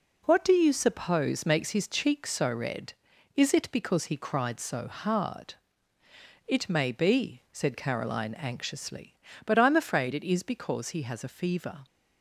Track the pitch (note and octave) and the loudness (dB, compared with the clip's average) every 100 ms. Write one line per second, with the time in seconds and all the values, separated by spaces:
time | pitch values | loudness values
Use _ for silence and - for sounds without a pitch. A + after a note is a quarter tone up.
0 | _ _ - F4+ F#4 F4+ D#4+ C4 A#3+ - | _ _ 4 4 6 6 6 4 0 0
1 | - E3+ C3 C3 E3+ D3+ - G#3+ - - | 0 2 2 0 2 2 2 -2 -2 -2
2 | D4 D4 - - C3 A#2 A#2+ - C3+ - | 0 -2 -4 -2 -2 -2 -6 -8 -12 -20
3 | _ _ _ - C#4 E4 - A#3+ - E3+ | _ _ _ 2 4 4 2 -6 0 -2
4 | - D3 - C#3+ A#2+ A#2 - B2 A#2 - | 0 -6 -2 -2 -2 -4 -8 -8 -8 -6
5 | G#3 A3 E3+ - - - _ _ _ _ | -2 0 -2 -6 -16 -20 _ _ _ _
6 | _ - - - - C4 - D#3+ C3 A#2+ | _ -20 -20 -20 -4 -2 0 0 0 2
7 | E3+ C4 A3 B2 _ - C#3+ A#2+ C#3+ A#2+ | 2 2 0 -10 _ -2 -2 -2 -2 -2
8 | A#2+ A2+ G#2+ A2+ C3 C3+ - C#3+ - - | -2 -4 -4 -6 -8 -8 -10 -10 -12 -12
9 | - _ - - - A3 B3 D#4 - D#3+ | -16 _ -20 -14 2 6 6 4 2 0
10 | B2+ D3 F3 F3+ - B3 - A#2+ A#2 E3 | 0 -2 0 0 0 -6 -4 -4 -4 -6
11 | B2 A#2+ C3 - - F3+ A#2 C#3 C3 _ | -6 -6 -8 -4 -2 -2 -6 -12 -20 _
12 | _ _ | _ _